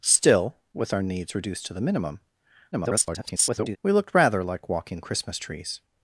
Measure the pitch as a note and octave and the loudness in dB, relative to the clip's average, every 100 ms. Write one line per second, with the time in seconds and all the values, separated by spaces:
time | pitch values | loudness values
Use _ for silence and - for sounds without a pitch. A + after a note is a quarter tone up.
0 | - - D#3 G#2 G#2 - _ - A2+ G2+ | 4 6 8 6 4 -6 _ -6 -2 0
1 | F#2+ F#2 F2 G2+ G2 F2 - F2+ C#3 F#3+ | 0 -2 -4 -4 -4 -6 -8 -4 -2 0
2 | D#2+ D2 _ _ _ _ _ - E2+ - | -2 -8 _ _ _ _ _ -4 0 0
3 | - E2+ - F#2 - A#2 - G#2 G3 G3+ | -2 -4 -4 -2 0 0 -2 -2 2 2
4 | G3 F#3 C#3+ G#2 F2+ F2+ - E2+ - F2+ | 4 4 4 4 -2 -4 -2 -4 -4 -10
5 | - - - - - D2+ E2 - _ _ | -6 -6 -6 -10 -10 -10 -10 -12 _ _